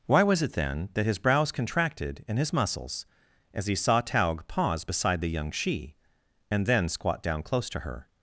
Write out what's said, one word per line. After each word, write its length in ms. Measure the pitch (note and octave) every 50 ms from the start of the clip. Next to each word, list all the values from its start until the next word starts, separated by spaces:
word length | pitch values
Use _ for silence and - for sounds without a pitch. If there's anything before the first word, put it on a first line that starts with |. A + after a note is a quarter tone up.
| _
Why 180 | - C3 E3 G3+
was 180 | G3+ F#2+ E3
it 120 | D#3+ - -
then 360 | - D2+ C#2 C#2 D2 F2 - -
that 120 | A2 G#2
his 140 | A2+ G2+ F2
brows 320 | - C3 C3 D3 D3+ D3
contracted 720 | - - A#2+ - - E3+ E3+ D#3 - - D#2 C#2+ D2 - -
and 100 | - G#2+
his 160 | A#2+ D#3 D3 -
muscles 520 | D3 A2 - - - B1+ B1 - - - _ _ _ _ _ _ _ _ _ -
as 140 | - F2+
he 80 | G#2 G2
saw 260 | - - B2 A#2 A#2
Taug 460 | A#2+ - - A#2+ F#2+ E2+ E2 D#2 -
pause 360 | - - F#3 F3+ A2+ E2 D#2+
beside 400 | - - E2 - - G2 F2+ E2
the 80 | F2 E2+
young 220 | D#2+ D#2+ D2+ D#2
she 460 | - - - F#3+ C#3+ D#2+ C#2+ C#2+ - _ _ _ _ _ _ _ _ _ _ _
and 140 | G#2 G2+ G2
then 240 | G#2 B2+ A2 F2 E2
squat 320 | - - - F#2+ - -
down 220 | - E2+ D#2 D#2 D#2
close 260 | - C3 B2+ A#2 -
to 120 | - -
her? 280 | - - B1 B1 - _ _ _